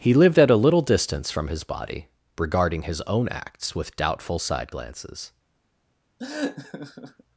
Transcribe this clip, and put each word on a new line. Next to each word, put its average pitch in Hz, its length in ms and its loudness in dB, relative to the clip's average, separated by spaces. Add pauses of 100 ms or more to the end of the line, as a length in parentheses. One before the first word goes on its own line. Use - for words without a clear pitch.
He 120 140 4
lived 165 240 6
at 143 100 8
a 123 60 8
little 151 260 4
distance 92 480 0
from 78 180 -4
his 78 160 -6
body, - 440 -10 (280)
regarding 82 460 0
his 78 200 -6
own 113 280 -2
acts - 460 -10
with 82 200 -4
doubtful 80 440 -2
side 62 320 -4
glances. - 640 -14 (2000)